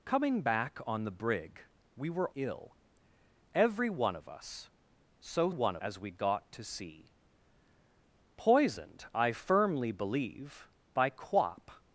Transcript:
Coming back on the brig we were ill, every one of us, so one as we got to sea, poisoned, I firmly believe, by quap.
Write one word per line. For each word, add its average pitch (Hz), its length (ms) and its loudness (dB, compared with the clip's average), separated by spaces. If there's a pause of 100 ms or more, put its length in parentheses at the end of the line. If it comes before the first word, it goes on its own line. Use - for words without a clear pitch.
Coming 269 360 2
back 117 440 0
on 110 180 -2
the 107 80 -2
brig 92 500 -2 (340)
we 139 140 -6
were 170 260 -2
ill, 131 420 -6 (760)
every 226 340 2
one 120 280 0
of 73 100 -14
us, - 440 -14 (500)
so 175 320 0
one 117 300 0
as 95 180 -6
we 98 120 -8
got 98 420 -2
to 117 120 -14
sea, 78 500 -12 (1200)
poisoned, 226 800 4
I 117 180 4
firmly 165 600 2
believe, 113 760 -4 (260)
by 131 160 2
quap. - 720 -2 (140)